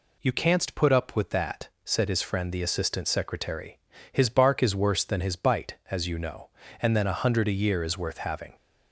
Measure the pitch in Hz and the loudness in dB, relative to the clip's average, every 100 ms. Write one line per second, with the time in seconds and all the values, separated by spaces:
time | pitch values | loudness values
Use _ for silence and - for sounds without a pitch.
0 | _ _ 127 - 165 180 - - 147 131 | _ _ -2 2 2 2 0 2 4 4
1 | - 113 98 92 78 - - _ - - | 4 -2 0 -2 -2 -6 -14 _ -4 -2
2 | 98 92 - 95 90 90 87 - 92 95 | 0 -2 -2 -4 -2 -2 -2 -2 -2 -4
3 | 85 - - - - 80 - - _ - | -2 -4 -4 -6 -6 -6 -10 -18 _ -20
4 | - - 123 131 131 135 117 98 101 95 | -4 0 2 6 4 4 0 2 0 0
5 | - 95 92 87 131 120 - - _ 92 | -2 -2 -2 0 0 0 -4 -16 _ -4
6 | 87 82 82 - - _ - - 117 110 | -4 -4 -6 -10 -18 _ -20 -4 0 2
7 | 98 87 123 117 104 98 104 92 82 92 | 0 0 0 2 0 0 0 0 -2 -4
8 | 85 - 87 78 78 - _ _ _ | -6 -6 -8 -8 -10 -18 _ _ _